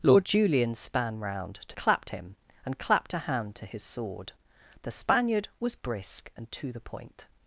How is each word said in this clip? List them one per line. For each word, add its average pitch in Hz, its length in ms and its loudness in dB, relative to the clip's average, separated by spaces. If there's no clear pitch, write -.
Lord 185 220 8
Julian 147 480 4
span 113 460 0
round, 98 480 -6
to - 100 -16
clapped - 340 0
him, 87 280 -10
and 131 140 -4
clapped - 340 0
a 170 60 -4
hand 117 380 -4
to 101 100 -10
his 104 160 -4
sword. 98 500 -4
The 120 80 -4
Spaniard 233 580 2
was 240 140 0
brisk - 600 -2
and 117 180 -12
to 127 200 -6
the 117 80 -10
point. - 460 -14